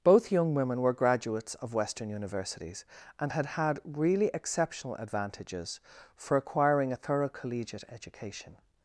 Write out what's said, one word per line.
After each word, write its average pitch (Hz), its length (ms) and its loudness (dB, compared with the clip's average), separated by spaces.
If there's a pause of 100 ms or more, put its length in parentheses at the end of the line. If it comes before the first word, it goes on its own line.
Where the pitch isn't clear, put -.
Both 202 280 8
young 170 240 2
women 127 260 0
were 127 120 6
graduates 120 600 2
of 117 200 -8
Western 107 340 -2
universities, 95 760 -6 (340)
and 143 140 -4
had 165 140 -2
had 156 380 -2
really 170 500 0
exceptional - 640 -4
advantages 101 840 -6 (340)
for - 220 0
acquiring 143 560 2
a 123 40 -2
thorough 143 360 0
collegiate 120 580 -8
education. - 680 -14 (280)